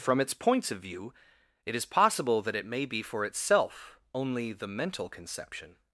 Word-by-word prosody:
From 130 0 +3
its 135 -1 +2
points 240 - +2
of 95 - -6
view, 95 +6 -11 0.5
it - - -4
is 120 - -1
possible 125 - +5
that 110 +1 -3
it - - -2
may 125 +6 -3
be 110 -3 -3
for - - -4
itself, - - +1 0.2
only 125 -3 -2
"the 105 - -9
mental 165 - -4
conception." 85 -2 -10
120 Hz, 180 wpm, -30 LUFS, 110-135 Hz, 0.5 s, possible